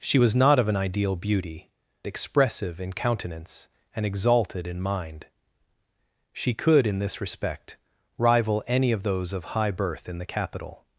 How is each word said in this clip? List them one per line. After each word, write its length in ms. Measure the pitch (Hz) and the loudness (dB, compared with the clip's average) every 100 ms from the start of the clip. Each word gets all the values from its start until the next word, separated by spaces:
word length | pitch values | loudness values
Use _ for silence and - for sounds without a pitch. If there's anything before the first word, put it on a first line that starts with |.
She 140 | - 139 | 2 4
was 180 | 120 | 4
not 240 | 123 135 139 | 6 6 4
of 120 | 107 | 4
an 80 | 98 | 0
ideal 380 | 95 101 98 92 | 0 0 0 0
beauty, 540 | 101 101 85 80 _ _ _ _ 107 | 0 0 -2 -10 _ _ _ _ -8
expressive 720 | - - 143 131 - 92 85 | -6 -2 2 2 0 -4 -4
in 140 | 92 | -8
countenance 720 | - 120 117 87 82 85 - - _ _ | -2 -2 -2 -4 -8 -10 -12 -12 _ _
and 120 | - 104 | -4 -2
exalted 600 | 98 110 120 104 92 85 | 0 4 4 2 -4 -6
in 140 | 87 | -4
mind. 460 | 95 98 82 80 - _ _ _ _ _ _ _ _ _ _ | -2 -4 -6 -12 -18 _ _ _ _ _ _ _ _ _ _
She 220 | - - | -4 -4
could, 320 | 113 - 156 113 | 0 4 6 4
in 120 | 98 | 0
this 220 | 98 - | -2 -4
respect, 560 | 98 - 92 76 - - _ _ _ - | -6 -4 -6 -6 -14 -20 _ _ _ 0
rival 480 | 117 120 110 107 - | 4 4 4 -2 0
any 240 | 127 131 | 2 2
of 120 | 110 | 2
those 320 | 101 95 90 | 0 -2 -2
of 100 | 92 | -4
high 260 | - 110 107 | -4 -2 -2
birth 380 | 90 95 73 - | 0 -4 -4 -8
in 80 | 87 | -8
the 80 | |
capital. 600 | 90 110 95 95 80 - _ | -4 -4 -4 -6 -10 -14 _